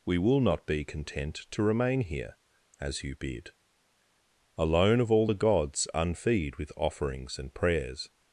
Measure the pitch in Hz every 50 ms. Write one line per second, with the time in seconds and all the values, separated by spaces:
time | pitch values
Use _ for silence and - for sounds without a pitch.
0 | _ - 90 87 90 113 135 139 127 101 85 - _ - 80 76 73 - - 76
1 | 73 - - - 69 78 80 - - _ - - 104 107 110 117 123 127 131 135
2 | 120 82 78 67 55 - - _ _ _ _ _ _ _ _ _ - 71 69 -
3 | - 69 65 _ 71 67 64 57 - - _ _ _ _ _ _ _ _ _ _
4 | _ _ _ _ _ _ _ _ _ _ _ - 82 80 80 85 92 104 113 123
5 | 120 110 110 110 110 110 107 95 104 110 104 85 73 71 - - - - - 78
6 | 82 87 85 - - 117 120 101 76 71 67 - 80 - - - 80 76 - -
7 | 78 69 65 65 65 65 - - 67 67 _ - - 87 85 78 65 62 64 -
8 | - - _ _ _ _